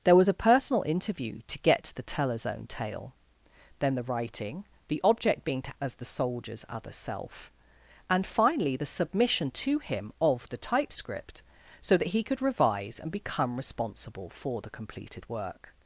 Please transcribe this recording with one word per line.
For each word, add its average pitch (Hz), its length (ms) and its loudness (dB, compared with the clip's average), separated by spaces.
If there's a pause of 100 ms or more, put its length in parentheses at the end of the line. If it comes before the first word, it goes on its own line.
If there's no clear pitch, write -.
There 180 120 8
was 185 120 8
a 190 160 0
personal 247 400 6
interview 151 640 -2
to - 120 -2
get - 360 4
the - 60 -6
teller's 127 440 -2
own 113 200 -4
tale; 110 480 -8 (640)
then 135 160 0
the 127 80 -2
writing, 120 640 -6 (240)
the 156 160 -2
object 226 420 2
being 135 160 -2
to - 200 -10
as 135 140 -2
the - 100 -8
soldier's 123 640 -2
other 110 240 -8
self; - 580 -6 (580)
and 185 160 2
finally 220 520 2
the 143 100 -2
submission 185 640 2
to 285 300 0
him 107 320 -6 (100)
of 139 280 2
the - 80 -6
typescript, - 840 -2 (400)
so 185 160 6
that 170 120 0
he 220 120 2
could 262 180 -4
revise 110 600 0
and 160 100 -6
become 131 480 -2
responsible 110 720 -4
for 120 320 -6
the 110 80 -12
completed - 580 -12
work. 104 460 -8 (120)